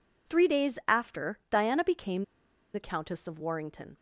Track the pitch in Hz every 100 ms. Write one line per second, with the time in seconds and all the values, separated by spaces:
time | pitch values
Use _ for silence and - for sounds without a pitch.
0 | _ _ _ 330 349 285 277 226 - 226
1 | - - 147 208 _ 208 220 277 349 349
2 | - 185 202 _ _ _ _ 208 - 170
3 | 156 170 - 156 156 160 156 - - -